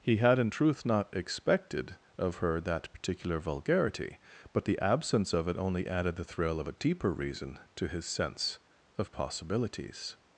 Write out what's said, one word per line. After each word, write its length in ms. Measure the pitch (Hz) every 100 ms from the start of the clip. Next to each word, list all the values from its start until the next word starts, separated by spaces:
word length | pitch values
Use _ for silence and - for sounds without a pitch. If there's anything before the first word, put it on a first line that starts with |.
He 160 | - 110
had 220 | 120 127
in 100 | 113
truth 340 | - 156 143
not 320 | 123 107 101
expected 800 | 92 87 - - 190 - 67 64 - _ -
of 200 | 90 85
her 220 | 87 82
that 320 | 87 82 -
particular 480 | - - 90 87 82
vulgarity, 800 | 78 71 104 180 127 - 60 - - - -
but 120 | -
the 140 | - 92
absence 540 | 95 131 - 117 95
of 160 | 87 82
it 80 | 85
only 320 | 95 90 -
added 260 | 92 87
the 100 | 85
thrill 360 | 85 - 82 80
of 80 | 71
a 40 |
deeper 400 | - 147 175 104
reason 460 | 78 69 67 69 69 -
to 140 | - 85
his 160 | 82
sense 560 | - - 80 - - - _ _ _ -
of 140 | 101
possibilities. 1040 | - 67 - 82 107 117 - 69 - - - _